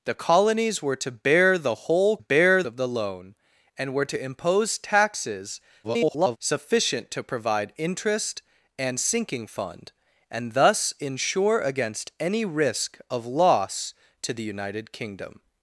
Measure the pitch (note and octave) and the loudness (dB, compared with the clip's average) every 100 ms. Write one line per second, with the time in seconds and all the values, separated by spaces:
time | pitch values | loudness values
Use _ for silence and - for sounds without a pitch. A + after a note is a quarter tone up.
0 | - A#2 - E3+ G#3+ A3 A3+ G3+ C#3+ C3 | -6 -4 4 6 6 2 0 -2 -2 -2
1 | C3+ A#2+ C3+ D#3+ F#3 F#3 C#3 A2 - E3+ | -6 -2 4 6 6 4 0 -2 0 2
2 | G3 G#3 - C#3+ F3+ F#3 C#3+ A#2+ B2+ A#2+ | 4 0 2 4 6 4 2 -4 -4 -2
3 | G#2 F#2 F#2 _ _ _ _ - C3+ C3+ | -4 -8 -16 _ _ _ _ -10 -4 -2
4 | C#3 D3+ C3 C3 E3+ G3 A3 - - G#3 | -2 -4 -8 -4 0 2 0 -4 2 2
5 | G#3 - - G2+ G2+ - _ _ A2 A#2 | 2 -2 -8 -8 -10 -14 _ _ -4 0
6 | D#3 D3+ E3 A2+ - D3 - A#3 - B2 | 0 2 0 0 -4 -4 0 0 2 -4
7 | - - - B2 A2 G#2+ G#2 - D#3+ F#3 | -6 -10 -8 -4 0 0 -2 -6 -6 -4
8 | A3 G#3 - - _ _ _ - C3 B2 | -2 -2 -4 -10 _ _ _ -6 -4 -2
9 | - A#3 A3 B2+ G#2+ - F#2 F2 - _ | -2 -2 -4 -6 -8 -8 -8 -10 -20 _
10 | _ _ _ A#2 A#2+ A#2 E3 G#3+ - - | _ _ _ -8 -4 4 4 4 -4 -6
11 | C#3+ C3 - F#3+ G3+ A3+ - C3+ A2+ A2 | -8 -4 -4 0 0 0 -2 -2 -4 -6
12 | - _ E3 A3 G#3+ D3+ C#3+ G#2 - - | -12 _ -4 -2 -2 0 0 0 -8 -10
13 | - B2+ A#2 C#3 F3+ A#2 G2 - - _ | -8 -8 -4 2 4 4 2 -6 -10 _
14 | _ _ - A#2 G#2+ G2+ G2+ G#2 A2+ - | _ _ -8 -6 -6 -6 -6 -8 -10 -12
15 | A2+ F#2+ F#2 - _ _ | -10 -10 -14 -16 _ _